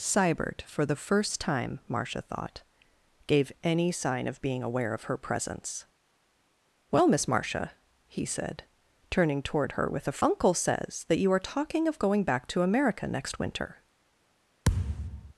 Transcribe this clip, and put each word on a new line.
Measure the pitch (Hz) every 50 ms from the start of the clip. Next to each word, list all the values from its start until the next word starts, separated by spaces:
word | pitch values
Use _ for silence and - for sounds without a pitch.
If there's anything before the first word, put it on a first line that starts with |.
Sybert | - - - 208 190 170 156 - - - - - -
for | - - - 151
the | 143 151
first | - - - 202 208 208 - - -
time, | - - 151 123 117 117 127 127 _
Marcia | - 123 117 120 - - -
thought, | - _ - - - - _ - - _ _ _ _ _ _ _ _ _ _ _ _
gave | - 147 143 139 - - _ -
any | 170 165 170 170 175
sign | 170 - - 139 127 123 123
of | 123 127 -
being | - 135 127 127 123
aware | 117 120 127 123 107 110
of | - -
her | - 131
presence. | - - - 117 110 - - - - - - - - - _ _ _ _ _ _ _ _ _ _ _ _ _ _ _ _ _ _ _ _ _
'Well, | - 294 359 330
Miss | 180 - -
Marcia,' | - 123 - - - - - - - - _ _ _ _ _ _
he | _ - - -
said, | - - - - - - - - _ _ _ _ _ _ _ _ _
turning | - 190 175 156 139 143
toward | 139 - - 156 135 -
her | - - - -
with | - 135 -
a | 143 - - -
uncle | 285 403 - - 196 170
says | - - - 127 - - - - - -
that | - 170 165
you | 190 190
are | 185 190 - - -
talking | 277 302 - - 320 320
of | 320 302 -
going | - 196 202 208 190
back | - 127 131 - -
to | - 180 180
America | 185 202 262 294 240 - - -
next | 131 120 131 - - - -
winter. | - - - - - - - - _ _ _ _ _ _ _ _ _ _ _ _ _ _ _ _ _ - - - - - - - - - - - - - -